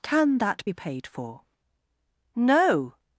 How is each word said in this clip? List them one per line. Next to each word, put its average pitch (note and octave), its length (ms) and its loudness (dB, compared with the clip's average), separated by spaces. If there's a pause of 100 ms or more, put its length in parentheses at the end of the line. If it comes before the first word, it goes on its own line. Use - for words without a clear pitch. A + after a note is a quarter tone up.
Can D4 380 2
that G3+ 260 -2
be G3 100 -4
paid C3+ 340 -10
for? A#2 340 -14 (920)
No! A#3+ 600 2 (240)